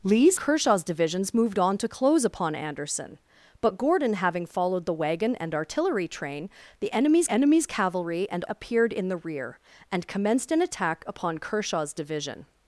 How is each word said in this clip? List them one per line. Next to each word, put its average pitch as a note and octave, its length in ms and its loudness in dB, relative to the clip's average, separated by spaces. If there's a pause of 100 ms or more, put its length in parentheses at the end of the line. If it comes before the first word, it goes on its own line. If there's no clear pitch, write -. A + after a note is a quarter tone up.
Lee's A#3 360 6
Kershaw's C4+ 480 2
divisions E3+ 500 0
moved A3+ 240 2
on F#3+ 200 2
to - 100 -4
close C#4 360 2
upon E3+ 300 -2
Anderson; D3 640 -8 (420)
but G#3 160 2
Gordon C4+ 380 2
having F3 320 0
followed F3+ 400 0
the F3+ 80 0
wagon E3 420 0
and E3 200 -6
artillery G#3 500 -2
train, D3 440 -10 (280)
the - 140 -6
enemy's D4+ 360 4
enemy's D4 380 4
cavalry F3+ 640 -2
and F3 160 -4
appeared A#3 460 0
in F#3 160 -2
the F#3 80 -2
rear, D3 420 -8 (320)
and F3+ 160 -4
commenced G#3 460 0
an D#4+ 80 2
attack G3 460 -2
upon E3 320 -6
Kershaw's F3 560 -4
division. D3 500 -8 (240)